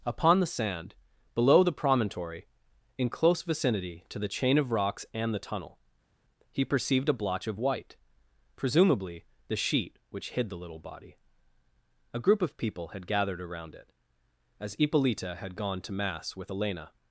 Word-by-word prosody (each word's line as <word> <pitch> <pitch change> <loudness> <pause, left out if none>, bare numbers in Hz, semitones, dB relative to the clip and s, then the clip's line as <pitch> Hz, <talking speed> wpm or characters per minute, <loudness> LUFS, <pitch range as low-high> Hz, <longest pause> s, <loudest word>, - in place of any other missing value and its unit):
Upon 170 +3 +5
the 185 - +2
sand, 100 - -4 0.4
below 135 +9 +8
the 180 - +3
promontory, 105 - 0 0.5
in 125 - +1
close 165 +6 +3
vicinity 110 - -1
to - - -8
the 105 0 -2
chain 130 +7 +3
of 140 -5 +2
rocks 100 -3 0
and 115 0 -1
the 105 - -2
tunnel, - - -8 0.7
he 135 - 0
perceived 135 0 +1
a 150 - +4
blotch 100 -2 -3
of 110 -1 -4
white, 130 +1 -2 0.6
presumably 120 - +3 0.2
the - - -1
sheet - - 0
which - - -8
hid 125 -3 -1
the 95 - -8
little 85 -2 -11
body. 80 - -15 1.0
A 120 - -3
group 205 - +5
of 160 -5 -1
people 90 -7 -5
had 95 0 -11
gathered 100 -3 0
around 85 -3 -9
it. - - -20 0.7
As 105 -1 -8
Ippolita 130 - +2
had 90 0 -10
gone 100 -3 -3
to - - -8
mass 95 -3 -4
with 95 +1 -9
Elena 95 -5 -4
105 Hz, 165 wpm, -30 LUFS, 95-135 Hz, 1.0 s, below